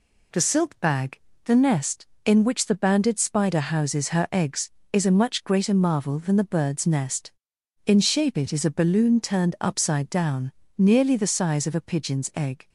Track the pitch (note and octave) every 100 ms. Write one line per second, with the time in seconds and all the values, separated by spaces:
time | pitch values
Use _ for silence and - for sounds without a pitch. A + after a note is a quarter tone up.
0 | _ _ _ F3+ - D4 E4 - E3+ C#3
1 | C3+ - - - - A#3+ C#4 F3 - -
2 | - - - G#3+ G#3+ C4 - G3+ F#3+ G3+
3 | A3 A3 - G#3+ G3 E3 C#3 D#3+ D3 D3+
4 | C#3+ E3 F3 F#3+ D3 - - - _ G#3
5 | F#3+ F#3+ A3+ - - F#3+ G3+ G3 F3+ D3+
6 | C#3 C#3+ E3+ G3+ F#3+ E3+ C#3+ C#3 F3 D3+
7 | C3 - - _ _ _ _ _ - G3+
8 | - D4 D4+ D#3+ C#3 D3+ D#3+ D3 E3+ G3
9 | A#3 A#3 - G3 F3 - F#3+ - - D3
10 | C#3 F#3 E3 C3 C3 _ - - G3 A#3+
11 | C4+ B3+ G3+ - F3 D3 D3+ D#3+ - E3+
12 | - C3+ C3+ - C#3 C3 -